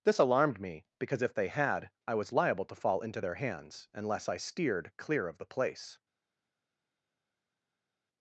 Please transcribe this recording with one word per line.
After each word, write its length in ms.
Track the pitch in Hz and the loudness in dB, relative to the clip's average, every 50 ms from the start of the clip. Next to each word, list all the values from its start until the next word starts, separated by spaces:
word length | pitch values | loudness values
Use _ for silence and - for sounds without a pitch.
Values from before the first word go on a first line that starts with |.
| _ | _
This 140 | 214 214 | 6 6
alarmed 420 | - 151 127 123 131 151 151 120 95 | 6 6 6 8 6 6 4 2 -2
me, 280 | 98 92 80 76 _ _ _ | -8 -8 -8 -10 _ _ _
because 240 | _ 127 - 143 110 | _ -4 -2 0 0
if 140 | 123 117 - | 0 0 2
they 120 | 110 98 | 0 -2
had, 440 | 87 95 143 143 131 101 87 - - _ _ _ | 0 0 0 0 2 0 -2 -4 -8 _ _ _
I 80 | - 117 | -2 -2
was 180 | 107 104 - 120 | -2 -2 0 2
liable 320 | 143 175 156 110 90 95 | 2 2 2 2 0 -4
to 100 | - - | -6 -8
fall 260 | - - 110 95 92 | -2 0 0 2 2
into 200 | - 113 - - | -2 -4 -6 -4
their 140 | - 90 87 | -4 -4 -4
hands 560 | 101 139 123 92 76 73 76 - - - _ | -4 -4 -4 -4 -6 -10 -16 -18 -20 -20 _
unless 380 | - - 104 107 107 - - - | -12 -8 -4 -2 -4 -2 -2 -4
I 80 | 92 | -4
steered 560 | 90 - - - - 175 131 101 87 80 - _ | -4 -6 -8 -4 -2 0 0 0 -2 -4 -8 _
clear 320 | - - - 156 131 95 85 | -14 -4 -2 -2 -2 -2 -4
of 100 | 80 | -8
the 80 | _ - | _ -16
place. 540 | _ - 131 127 90 - - - - - _ _ _ _ _ _ _ _ _ _ _ _ _ _ _ _ _ _ _ _ _ _ _ _ _ _ _ _ _ _ _ _ _ _ _ _ _ _ _ _ _ _ _ _ _ | _ -2 -2 -2 -2 -2 -8 -16 -18 -18 _ _ _ _ _ _ _ _ _ _ _ _ _ _ _ _ _ _ _ _ _ _ _ _ _ _ _ _ _ _ _ _ _ _ _ _ _ _ _ _ _ _ _ _ _